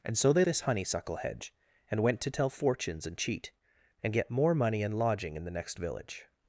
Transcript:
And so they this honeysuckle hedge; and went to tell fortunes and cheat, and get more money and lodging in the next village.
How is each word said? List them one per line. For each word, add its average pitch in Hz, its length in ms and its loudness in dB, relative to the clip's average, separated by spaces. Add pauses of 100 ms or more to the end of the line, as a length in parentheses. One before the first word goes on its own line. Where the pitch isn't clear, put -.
And 113 140 -2
so 139 160 6
they 180 120 6
this 170 160 2
honeysuckle 90 560 -2
hedge; - 360 -6 (380)
and 107 120 2
went 117 180 4
to 139 100 -2
tell 135 180 0
fortunes 87 580 -2
and 85 120 -8
cheat, - 320 -4 (540)
and 107 80 0
get 113 180 0
more 151 240 2
money 113 300 2
and 107 120 -2
lodging 98 380 0
in 80 80 -6
the 87 80 -6
next 87 280 -6
village. 73 480 -6 (220)